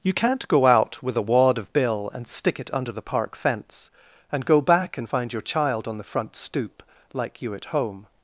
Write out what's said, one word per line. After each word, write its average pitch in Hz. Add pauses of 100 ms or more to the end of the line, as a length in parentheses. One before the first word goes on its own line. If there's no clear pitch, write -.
You 185
can't 247
go 135
out 123
with 120
a 110
wad 123
of 101
bill 110
and 120
stick -
it 127
under 127
the 104
park -
fence, - (420)
and 135
go 151
back -
and 117
find 123
your 113
child 135
on 110
the 104
front -
stoop - (300)
like 120
you 110
at 98
home." 107 (160)